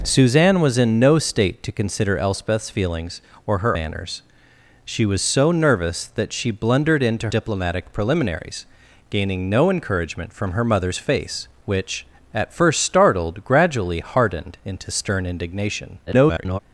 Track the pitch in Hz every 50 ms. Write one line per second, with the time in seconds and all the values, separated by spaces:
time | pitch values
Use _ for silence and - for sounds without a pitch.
0 | - - - 135 131 123 117 156 170 190 196 180 160 139 117 123 123 113 113 113
1 | 127 139 160 160 - - - - 104 90 - _ - - - - 104 95 - -
2 | 110 98 98 73 82 98 98 - - - 110 110 - - - 110 95 87 85 82
3 | 82 85 - - _ _ - - _ - 107 90 95 117 101 85 80 78 80 80
4 | 90 - - - _ _ _ _ _ _ _ _ _ _ _ _ _ - - -
5 | 113 101 98 92 - - - 135 139 165 175 165 156 151 123 92 85 85 87 -
6 | - - _ - 107 - - - - 123 104 - 113 113 123 135 151 156 160 147
7 | 131 113 113 110 - 110 107 110 - 113 104 95 90 87 87 90 - - - -
8 | 104 113 151 175 139 98 80 - - - - - - _ - _ - _ _ _
9 | _ _ - 101 98 98 95 92 92 95 101 120 156 190 190 175 - - 101 87
10 | 82 78 - - 85 85 - - 104 92 85 113 120 117 110 95 90 90 90 -
11 | - - 139 95 80 - - - - - - _ _ - 98 95 - - - -
12 | - - - - - _ - 107 95 - - - 170 170 - - - - - 185
13 | 202 180 110 90 82 82 85 - - - 127 147 175 180 143 120 95 87 85 82
14 | - - - 131 120 101 87 78 - - - _ _ 98 95 - - - - -
15 | - - 101 95 92 90 90 85 87 85 92 101 101 104 - - - - - -
16 | _ - - 127 139 156 82 - - 92 92 95 _ _